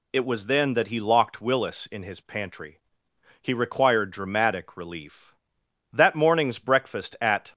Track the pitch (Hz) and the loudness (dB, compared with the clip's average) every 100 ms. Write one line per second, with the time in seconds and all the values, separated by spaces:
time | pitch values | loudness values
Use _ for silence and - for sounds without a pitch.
0 | _ 131 127 117 101 139 143 117 107 117 | _ -4 -2 -4 0 0 2 0 -2 -4
1 | 104 117 - - 110 127 95 - - 104 | 2 4 2 -2 -2 0 -2 -6 -12 -12
2 | 95 90 _ 110 98 - 78 78 _ _ | -12 -14 _ -8 -8 -12 -18 _ _ _
3 | _ _ _ _ - 123 120 - 131 113 | _ _ _ _ -6 -2 -2 2 4 4
4 | 98 95 95 104 113 95 - - 85 85 | 0 -6 -4 2 2 0 -10 -14 -12 -12
5 | 73 - - _ _ _ _ _ _ 113 | -14 -20 -20 _ _ _ _ _ _ 4
6 | 180 160 160 165 139 113 - 131 - 107 | 4 6 2 4 0 -4 0 0 0 -10
7 | - - 113 101 - | -10 -4 0 0 -4